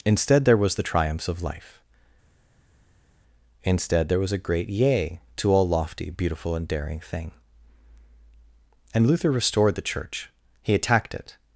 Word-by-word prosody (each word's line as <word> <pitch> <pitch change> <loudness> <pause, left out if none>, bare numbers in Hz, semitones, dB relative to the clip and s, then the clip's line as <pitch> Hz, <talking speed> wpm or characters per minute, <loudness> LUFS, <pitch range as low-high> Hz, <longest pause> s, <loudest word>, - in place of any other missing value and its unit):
Instead 135 +7 +4
there 120 -2 +8
was 100 -4 +1
the - - -2
triumphs 80 -1 -1
of 85 -1 -5
life! 85 - -10 1.8
Instead 85 -3 +1
there 90 0 +2
was 95 +1 -2
a 100 - -1
great 85 0 -3
yea 100 - +1 0.2
to 100 -2 +2
all 95 -1 +5
lofty, 80 -2 -3
beautiful 85 -1 -4
and 80 0 -5
daring 80 +1 -5
thing!... 80 -2 -9 1.6
And 115 0 +5
Luther 165 +2 +3
restored 105 -5 +3
the - - -7
church: - - -6 0.3
he - - +1
attacked - - +2
it.... - - -13
90 Hz, 145 wpm, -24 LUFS, 85-105 Hz, 1.8 s, there